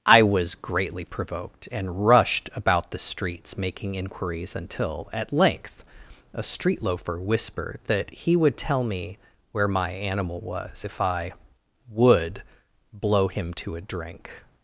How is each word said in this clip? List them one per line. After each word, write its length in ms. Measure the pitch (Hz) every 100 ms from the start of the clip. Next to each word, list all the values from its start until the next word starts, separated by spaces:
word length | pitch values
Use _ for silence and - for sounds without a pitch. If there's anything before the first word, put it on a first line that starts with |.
I 180 | - 113
was 320 | 107 98 85
greatly 500 | - - 90 95 87
provoked, 600 | 85 - - 87 95 _ -
and 360 | 110 95 90 104
rushed 420 | 120 - - -
about 340 | - - 87 -
the 80 | -
streets, 580 | - - 92 87 -
making 380 | - 95 - 98
inquiries 600 | 95 95 - 90 85 85
until, 540 | 92 87 - 95 76 -
at 180 | 110 110
length, 540 | 147 180 - - - - - - - _
a 80 | -
street 400 | - - 175 -
loafer 380 | 104 90 - 85
whispered 600 | 95 110 - - - -
that 240 | - 104 -
he 260 | - -
would 220 | 175 156 -
tell 260 | - 135
me 360 | 120 92 90 101 _ _ _
where 160 | 110 104
my 240 | 92 90
animal 480 | 92 101 101 90 87
was, 480 | 98 92 - - 101
if 160 | -
I 320 | 95 90 87 - _ _ _ _ 120
"would 540 | 107 123 101 82 98 - _ _ _ _
blow 340 | 104 104 104 95
him 240 | - 85
to 240 | 90 - 85
a 60 |
drink." 600 | 98 117 82 - - - - _